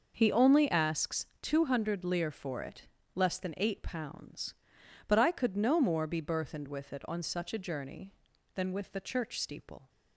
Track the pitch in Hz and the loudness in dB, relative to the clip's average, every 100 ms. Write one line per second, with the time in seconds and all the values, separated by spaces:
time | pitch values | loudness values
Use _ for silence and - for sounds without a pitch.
0 | _ - 220 220 262 285 294 170 156 180 | _ 2 4 6 6 6 6 2 0 0
1 | - - - _ - 311 294 247 214 202 | -4 -6 -8 _ 0 2 4 2 0 -2
2 | 180 180 156 - 139 120 - - - _ | -2 0 -2 -4 -6 -6 -8 -12 -20 _
3 | _ - 185 - 170 - 220 - - 165 | _ 0 0 0 -6 -2 -2 -2 -4 -4
4 | 151 - - - - - _ _ - - | -6 -10 -16 -12 -12 -12 _ _ -20 -20
5 | - 214 285 349 240 190 214 330 226 160 | 2 4 4 2 -2 2 2 4 4 2
6 | 156 165 147 160 156 151 143 143 135 143 | 0 -2 -2 -2 -2 -8 -6 -8 -6 -10
7 | - 170 165 175 170 220 180 151 135 135 | -6 -4 -4 -4 -4 -6 -4 -4 -6 -10
8 | 190 _ _ _ _ - 185 185 202 196 | -14 _ _ _ _ -4 -2 -2 -6 -8
9 | - 254 233 - - 143 - - 135 _ | -4 -4 -2 -6 -6 -8 -12 -18 -18 _
10 | _ | _